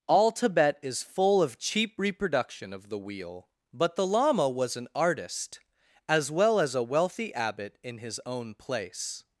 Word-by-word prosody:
All 220 +3 +7
Tibet 215 - +3
is 130 -5 -4
full 195 0 +3
of 135 -8 0
cheap 215 0 0
reproduction 195 - -2
of 100 +1 -15
the 105 - -6
Wheel; 95 -2 -12 0.2
but 170 +7 0
the 195 - +1
lama 220 - +3
was 125 -1 -2
an 120 0 -9
artist, - - -2 0.5
as 155 -2 +3
well 205 +7 +4
as 140 -6 +1
a 125 - +1
wealthy 175 - -1
Abbot 105 -2 -5
in 120 -2 -11
his 115 -3 -7
own 125 -3 -7
place. - - -6
140 Hz, 165 wpm, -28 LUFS, -, 0.5 s, All